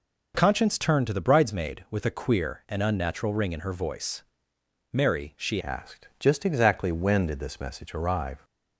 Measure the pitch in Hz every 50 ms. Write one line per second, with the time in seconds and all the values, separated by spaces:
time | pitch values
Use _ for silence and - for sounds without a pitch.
0 | _ _ _ _ _ _ - - 170 196 208 - 226 214 - - - - 156 143
1 | 123 110 101 95 82 123 135 160 156 104 107 90 80 71 - - - _ - 104
2 | - - - - - - 120 95 80 69 - - _ - 107 98 101 107 107 95
3 | 87 85 - - - 107 104 107 104 92 85 78 85 98 92 87 92 76 67 -
4 | - - - - _ _ _ _ _ _ _ _ _ _ _ _ _ _ - 127
5 | 143 127 87 73 73 76 _ _ - - 110 95 - 67 65 64 - - - _
6 | - - _ _ - 135 151 - - 190 156 123 117 107 95 - - 90 82 82
7 | 87 98 104 101 92 78 76 69 71 69 - - 71 64 - - - - - 78
8 | 82 87 92 85 71 67 67 - _ _ _ _ _ _ _